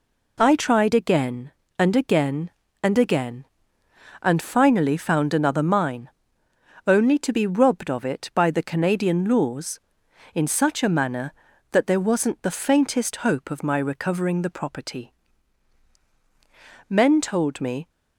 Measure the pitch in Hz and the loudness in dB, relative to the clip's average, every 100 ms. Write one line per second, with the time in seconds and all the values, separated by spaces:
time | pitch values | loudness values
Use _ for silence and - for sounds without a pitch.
0 | _ _ _ - 233 302 - 226 214 233 | _ _ _ 2 4 4 4 2 4 2
1 | - 170 127 123 127 _ _ - 190 233 | 2 0 0 -6 -12 _ _ 0 2 2
2 | 262 170 139 143 170 _ _ _ 196 202 | 2 2 2 -4 -6 _ _ _ 0 2
3 | 247 147 123 123 - _ _ _ _ _ | 2 0 -2 -12 -18 _ _ _ _ _
4 | - - 185 165 - 240 277 220 139 156 | -20 -4 0 0 0 2 4 4 0 -2
5 | - 156 147 160 151 151 156 202 156 123 | 0 0 0 0 0 0 0 0 -2 -8
6 | 123 _ _ _ _ _ _ - - 190 | -16 _ _ _ _ _ _ -8 2 2
7 | 233 285 - 226 208 185 262 196 170 127 | 4 2 0 -2 -2 2 2 2 -6 -6
8 | 131 139 - - 175 165 - 165 170 202 | -4 -8 -4 0 2 0 -4 -2 0 0
9 | 196 170 190 247 135 127 160 - _ _ | 0 0 0 0 0 -4 -12 -14 _ _
10 | _ _ - 175 151 - 294 - 226 165 | _ _ -8 -4 -2 0 -2 0 -2 0
11 | 131 123 135 _ _ _ _ 190 - 185 | -2 -4 -10 _ _ _ _ -2 0 -2
12 | 190 233 240 - 185 - - 285 269 254 | 0 -2 -2 -4 -6 -6 0 2 2 -2
13 | 226 - 240 139 - 147 147 143 139 143 | -6 -4 -2 -2 -6 -8 -4 -2 -4 -6
14 | 185 180 180 175 180 - 147 - - 131 | -6 -4 -2 -2 -4 -8 -10 -10 -12 -14
15 | 117 _ _ _ _ _ _ _ _ _ | -14 _ _ _ _ _ _ _ _ _
16 | _ _ _ _ _ _ - - _ 196 | _ _ _ _ _ _ -20 -20 _ 2
17 | 262 311 - 185 151 - 131 127 160 _ | 4 4 2 -2 -2 -2 -6 -6 -10 _
18 | _ | _